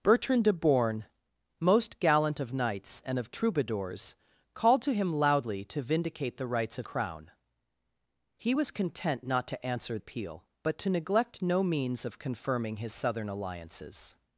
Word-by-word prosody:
Bertrand 235 +3 +5
de 210 - +8
Born, 125 - +3 0.5
most 210 +6 +4
gallant 150 -3 +4
of 135 -4 -4
knights 115 -7 -3
and 130 -1 -1
of 120 -1 -6
troubadours, 120 - -2 0.4
called 235 +4 +6
to 275 -4 0
him 195 -5 +1
loudly 145 -9 +2
to 120 +9 -5
vindicate 155 -2 -2
the 130 - -4
rights 115 -2 -2
of - - -7
crown. 80 -1 -5 1.1
He 245 +3 +1
was 295 0 +1
content 160 - -2
not 125 -1 0
to - - -7
answer 120 -2 -3
appeal, 105 - -9 0.2
but 160 0 -1
to 195 - -1
neglect 195 +6 +1
no 180 +2 +3
means 135 -8 -1
of 110 -5 -8
confirming 120 -4 -3
his 115 0 -7
southern 115 -3 -2
alliances. 90 -4 -9
135 Hz, 155 wpm, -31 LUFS, 115-180 Hz, 1.1 s, de